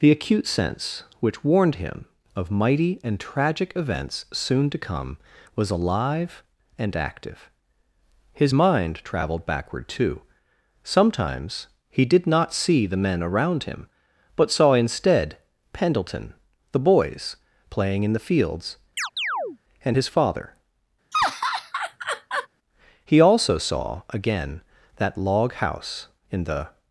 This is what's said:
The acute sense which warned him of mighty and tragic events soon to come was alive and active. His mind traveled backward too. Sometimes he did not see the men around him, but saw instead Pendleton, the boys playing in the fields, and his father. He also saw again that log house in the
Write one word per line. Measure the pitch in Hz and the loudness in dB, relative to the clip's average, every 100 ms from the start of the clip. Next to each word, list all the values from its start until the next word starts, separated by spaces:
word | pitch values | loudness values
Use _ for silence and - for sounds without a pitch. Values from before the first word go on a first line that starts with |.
The | 147 151 | 6 4
acute | - 214 - | 2 0 0
sense | - 85 - - - - _ | -2 -2 -4 -10 -12 -18 _
which | 113 - | -2 -2
warned | 143 180 180 | 2 4 4
him | 90 85 - - _ _ | 0 -8 -10 -16 _ _
of | - 87 | -8 -4
mighty | 101 113 143 170 185 | 0 2 2 0 -2
and | 117 101 | -6 -6
tragic | - - 147 160 185 | -4 -2 -2 -2 -6
events | - 147 76 69 - - | -4 -4 -4 -6 -10 -10
soon | - - 131 143 | -8 0 0 0
to | - | -4
come | - 76 65 - _ - - | -6 -6 -6 -12 _ -20 -10
was | - 104 | -4 -2
alive | 87 87 98 131 156 170 - _ _ _ | 0 0 0 -2 -4 -6 -10 _ _ _
and | - 107 | -8 -6
active. | 85 71 - - - - _ _ _ _ _ _ _ _ | -4 -6 -8 -16 -16 -20 _ _ _ _ _ _ _ _
His | - 143 | 0 2
mind | 135 185 143 82 80 | 4 4 4 0 -6
traveled | - 85 78 82 | -6 -4 -2 -4
backward | 80 73 - 64 62 | -4 -6 -6 -12 -10
too. | - 107 - _ _ _ _ _ _ | -2 -2 -2 _ _ _ _ _ _
Sometimes | - 180 220 - 80 65 82 - - _ _ | 0 4 4 2 -4 -4 -8 -12 -16 _ _
he | - | 0
did | 127 180 175 | 4 4 4
not | 160 165 | 2 2
see | - - 156 98 | -2 2 2 2
the | 92 | 0
men | 98 87 | 0 0
around | 85 101 156 165 | 0 0 0 -2
him, | - - 73 _ _ _ _ - | -4 -10 -14 _ _ _ _ 0
but | 156 | 0
saw | - 151 | 6 6
instead | 123 117 - 190 147 76 - _ _ _ | 6 4 2 2 4 2 -8 _ _ _
Pendleton, | - 175 127 90 - 76 - _ _ _ | -2 0 0 -2 -8 -10 -18 _ _ _
the | 139 | 0
boys | 151 185 73 64 - - _ _ _ | 6 4 4 -4 -12 -14 _ _ _
playing | - 98 98 | -2 0 0
in | 104 | 0
the | 110 - | -2 0
fields, | 170 82 82 - - _ - - - - 988 523 277 _ _ | 2 2 -2 -10 -16 _ -10 -8 -6 -6 -6 -8 -10 _ _
and | - | 0
his | 131 - | 0 2
father. | 165 127 - - _ _ _ _ _ _ 1077 - - - - - - - _ - 571 _ 539 - _ _ _ _ _ | 0 0 -2 -12 _ _ _ _ _ _ -2 -2 -2 -6 -6 -8 -10 -10 _ -10 -10 _ -8 -8 _ _ _ _ _
He | - 151 | 2 6
also | 165 233 - 82 | 6 6 2 -2
saw | - 67 58 92 - | -2 -4 -6 -10 -8
again | 110 113 101 71 80 _ _ _ - | -4 -2 -4 -6 -10 _ _ _ -4
that | 98 - | -4 -2
log | 95 101 120 | 0 2 0
house | - 85 - - - - _ _ | -2 -4 -4 -10 -14 -16 _ _
in | 95 | -6
the | 80 73 73 _ _ | -2 -4 -6 _ _